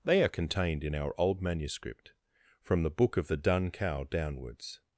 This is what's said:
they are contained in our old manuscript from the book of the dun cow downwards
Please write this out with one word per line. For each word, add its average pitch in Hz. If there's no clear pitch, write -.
they 180
are 95
contained 82
in 73
our 71
old 95
manuscript 80
from 87
the 80
book 117
of 87
the 80
dun 90
cow 76
downwards 69